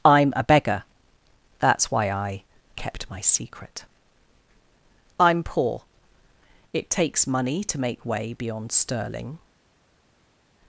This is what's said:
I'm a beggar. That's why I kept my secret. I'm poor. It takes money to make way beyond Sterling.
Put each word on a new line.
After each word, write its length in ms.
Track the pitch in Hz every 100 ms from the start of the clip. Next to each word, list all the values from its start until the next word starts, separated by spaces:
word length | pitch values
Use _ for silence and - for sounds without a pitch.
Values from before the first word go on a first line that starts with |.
I'm 300 | 151 143 143
a 80 | 123
beggar. 380 | 117 151 - 98 - _ _ _ _ _ _ _
That's 300 | 131 - -
why 180 | 117 101
I 320 | 98 101 98 _ _ _
kept 300 | - - - -
my 100 | 95
secret. 640 | - - - - - - - _ _ _ _ _ _ _ _ _ _ _ _ -
I'm 240 | 175 170
poor. 400 | 165 - 123 113 _ _ _ _ _ _ _ _ _
It 160 | - -
takes 380 | - 160 - -
money 360 | 131 127 160
to 120 | 208 143
make 280 | 127 - 120
way 280 | 107 113 120
beyond 340 | 117 110 110
Sterling. 680 | - - 120 104 110 117 160 _ _ _ _ _ _ _ _ _ _ _ _